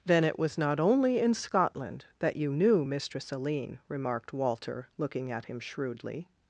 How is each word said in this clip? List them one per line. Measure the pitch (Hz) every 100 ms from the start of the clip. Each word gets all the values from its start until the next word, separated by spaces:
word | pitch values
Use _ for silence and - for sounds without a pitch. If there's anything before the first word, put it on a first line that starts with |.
"Then | - 170
it | 160 -
was | 160 -
not | 147 147
only | 170 269 262 247
in | 233
Scotland | 226 - 196 175 - 117 135 - _
that | 165
you | 143 147
knew | 143 208 202
Mistress | 135 139 - 135 -
Aline," | 135 139 147 120 123 _
remarked | 143 131 117 -
Walter, | 135 131 117 - 120 123 -
looking | 151 127 131
at | 117 -
him | 120
shrewdly. | - - 135 117 113 120 175 _